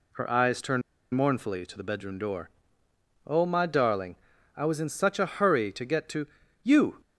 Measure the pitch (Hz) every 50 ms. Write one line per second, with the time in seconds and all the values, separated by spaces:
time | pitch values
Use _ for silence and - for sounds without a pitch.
0 | _ _ _ - 127 - 120 123 123 123 120 - - - 135 127 - _ _ _
1 | _ _ 127 131 139 143 131 117 - 107 98 90 90 - - 101 95 98 104 101
2 | 95 98 95 95 104 104 98 87 82 - _ _ _ _ _ _ _ _ _ _
3 | _ _ _ _ _ - 143 165 175 180 175 175 175 165 147 147 123 113 107 98
4 | 92 90 87 _ _ _ _ _ _ _ _ - 147 160 160 147 160 147 - -
5 | 196 196 - - 196 165 - - 202 196 165 123 107 101 - - 127 123 156 156
6 | - - - 151 147 - _ _ _ _ _ _ _ 226 285 302 202 98 - -
7 | _ _ _